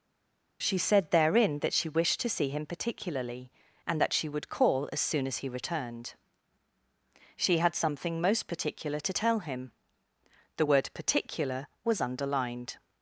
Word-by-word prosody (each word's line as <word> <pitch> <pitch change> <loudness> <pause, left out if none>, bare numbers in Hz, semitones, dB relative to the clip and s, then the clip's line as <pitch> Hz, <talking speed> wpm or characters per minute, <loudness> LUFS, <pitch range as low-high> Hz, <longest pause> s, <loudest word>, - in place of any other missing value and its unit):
She 190 - +2
said 195 -3 +4
therein 165 0 +5
that - - -1
she 160 - +2
wished 165 +2 +2
to 240 - 0
see 140 -9 0
him 150 +1 -5
particularly, 130 - -5 0.4
and 165 -2 0
that - - +2
she 155 - +2
would 150 0 -6
call 135 +2 +2
as - - -1
soon 145 -4 +2
as 130 -5 -2
he 135 - -5
returned. 125 -3 -5 1.2
She 170 -3 +3
had 175 0 +3
something 165 +1 -1
most 200 +6 +2
particular 150 -2 -4
to 170 +6 -2
tell 225 +3 +2
him. 130 - -7 0.9
The 155 - +3
word 140 -2 +3
"particular" 140 -3 -1 0.2
was 230 -5 +2
underlined. 125 -2 -3
150 Hz, 150 wpm, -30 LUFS, 130-175 Hz, 1.2 s, therein